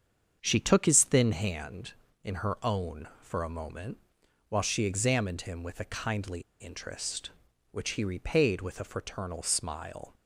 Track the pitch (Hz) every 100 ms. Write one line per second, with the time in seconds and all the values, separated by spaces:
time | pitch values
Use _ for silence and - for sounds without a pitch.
0 | _ _ _ _ - 110 - 190 - 143
1 | - 135 117 104 104 80 76 92 - -
2 | _ _ - 98 104 - 120 101 87 78
3 | - - - 92 82 82 78 78 104 -
4 | _ _ _ _ _ 104 - - 104 98
5 | 123 127 98 85 - 85 87 - - -
6 | - 104 92 87 - _ 92 87 - -
7 | - - - - _ _ _ 101 - -
8 | 101 90 - 160 139 90 90 - - 95
9 | - - 92 82 - - 82 78 87 -
10 | - _